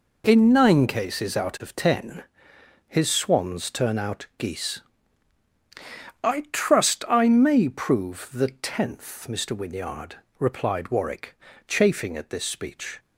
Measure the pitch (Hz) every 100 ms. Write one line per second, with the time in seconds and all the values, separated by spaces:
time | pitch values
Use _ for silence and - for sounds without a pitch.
0 | _ _ - 226 226 262 247 156 123 117
1 | 98 - 101 107 92 - 113 - 175 143
2 | 113 - - _ _ _ _ _ _ -
3 | 156 - - 147 90 87 - - 120 110
4 | 101 101 - _ 107 78 - - _ _
5 | _ _ _ _ _ _ _ - - -
6 | - _ - 277 294 - - 277 - -
7 | - 233 233 233 285 285 151 131 - 120
8 | 92 90 - 123 131 _ - - 117 104
9 | - - - 110 - 104 95 92 85 76
10 | 73 - _ _ 131 - 113 92 87 117
11 | 80 - - _ - - _ - 208 -
12 | 101 80 - 90 - - 71 - - -
13 | _